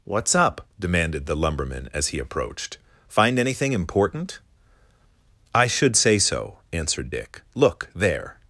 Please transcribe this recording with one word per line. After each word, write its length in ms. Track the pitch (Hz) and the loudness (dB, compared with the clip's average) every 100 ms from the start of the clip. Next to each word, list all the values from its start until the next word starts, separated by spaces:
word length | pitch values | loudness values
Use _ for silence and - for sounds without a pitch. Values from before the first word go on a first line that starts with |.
"What's 300 | - 101 - | -2 -2 2
up?" 320 | 180 151 - - - | 4 4 0 -18 -8
demanded 480 | 90 87 82 78 71 | 0 2 0 -4 -4
the 80 | |
lumberman 540 | 78 80 73 67 65 65 | 0 0 -2 -6 -8 -8
as 140 | 73 - | -6 -4
he 100 | 73 | -4
approached. 640 | 64 - 60 - - - _ _ _ | -6 -6 -6 -8 -14 -14 _ _ _
"Find 300 | - 113 127 | 2 2 2
anything 360 | 123 127 139 | -2 -2 -2
important?" 640 | 120 80 101 101 - 185 - _ _ _ _ _ _ _ _ _ _ _ | -2 0 0 0 -2 -10 -12 _ _ _ _ _ _ _ _ _ _ _
"I 140 | 117 123 | 0 2
should 280 | - 139 | 2 2
say 220 | - 120 104 | 4 4 4
so," 400 | - 64 50 - _ | 2 -2 -8 -14 _
answered 400 | 85 76 - 64 | -6 -4 -6 -6
Dick. 340 | 62 - - _ | -8 -10 -20 _
"Look 340 | 120 135 - - - | 2 2 2 -14 0
there." 420 | 95 65 - - | 0 0 -8 -16